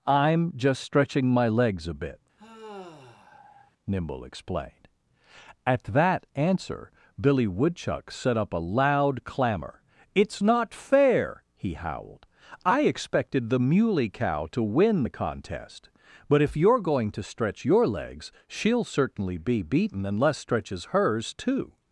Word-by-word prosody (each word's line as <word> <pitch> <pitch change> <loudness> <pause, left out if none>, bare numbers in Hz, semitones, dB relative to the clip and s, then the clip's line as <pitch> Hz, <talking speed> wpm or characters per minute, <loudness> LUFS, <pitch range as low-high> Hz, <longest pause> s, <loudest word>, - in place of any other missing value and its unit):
"I'm 160 +5 +3
just 130 0 0
stretching 140 -2 +2
my 125 -1 +4
legs 110 -7 +1
a 85 - -6
bit," 70 - -11 1.7
Nimble 85 -11 -5
explained. 60 - -10 0.8
At 125 0 +1
that 170 +6 +2
answer 175 +6 -2 0.3
Billy 135 -4 +4
Woodchuck 145 - -2
set 125 -3 -1
up 105 -2 -2
a 85 -2 -4
loud 140 +3 +2
clamor. - - -3 0.3
"It's 205 0 +2
not 230 +1 +3
fair!" 275 - +3
he - - -7
howled. - - -10 0.4
"I - - +4
expected 120 -4 -1
the 130 - +3
Muley 155 - +3
Cow 75 -3 -3
to 115 - -1
win 180 - +3
the 115 - -2
contest. 70 0 -9 0.4
But 145 +1 +5
if 145 - 0
you're 200 +11 +5
going 140 - 0
to - - -9
stretch - - -5
your - - +5
legs - - -8 0.2
she'll 230 0 0
certainly 100 -10 -2
be 105 +6 -2
beaten 140 - -1
unless 105 +9 +1
stretches 100 -6 -4
hers 115 - +1
too." 260 +2 -3
135 Hz, 135 wpm, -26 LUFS, 105-170 Hz, 1.7 s, But